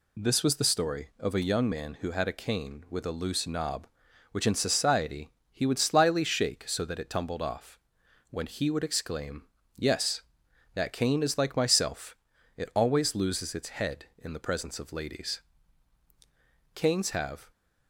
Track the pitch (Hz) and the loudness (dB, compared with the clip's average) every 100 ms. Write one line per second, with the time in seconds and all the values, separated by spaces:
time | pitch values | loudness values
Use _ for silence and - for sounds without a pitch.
0 | _ - 107 120 156 - - - 80 71 | _ -2 2 4 2 2 2 2 0 -2
1 | 76 _ 101 95 90 107 123 78 73 73 | -8 _ 0 0 2 2 2 0 -6 -4
2 | 90 90 92 - - 104 69 71 82 90 | -4 0 -2 -2 -4 -4 -4 -12 -8 -6
3 | 85 82 92 90 - 85 90 67 - _ | -4 -2 -2 -2 -2 -2 -2 -4 -10 _
4 | _ - _ 101 110 98 92 - 143 127 | _ -20 _ 0 2 2 2 2 4 2
5 | 76 71 76 _ _ - 135 135 - 156 | 0 -6 -12 _ _ -2 0 2 6 8
6 | 165 170 156 - 78 - - - 82 85 | 6 4 -2 0 0 -2 -6 -4 -4 -6
7 | 76 92 82 82 78 62 - - _ _ | -4 -4 -2 -4 -4 -6 -14 -20 _ _
8 | _ _ _ 113 120 - 147 151 - - | _ _ _ -6 -6 -2 0 0 0 -2
9 | - 80 71 73 - _ _ - 123 - | -2 -6 -6 -10 -16 _ _ 0 2 2
10 | - - _ _ _ _ _ 95 87 - | 0 -4 _ _ _ _ _ -4 -4 0
11 | 120 147 147 143 139 - 123 - 71 - | 2 2 0 0 0 0 4 4 4 -4
12 | - - _ _ _ - 82 104 120 147 | -16 -20 _ _ _ -10 -2 2 4 4
13 | 147 101 95 90 87 82 - - 92 - | 2 0 0 0 -4 -8 -8 -4 -4 -4
14 | - _ 85 78 - 87 73 - 73 80 | -14 _ -10 -6 -2 -2 -4 -10 -8 -6
15 | 78 - - - _ _ _ _ _ _ | -8 -8 -8 -8 _ _ _ _ _ _
16 | _ _ - _ _ _ _ - 156 170 | _ _ -20 _ _ _ _ 0 2 2
17 | 190 87 71 73 - _ _ _ | -2 -2 -4 -8 -16 _ _ _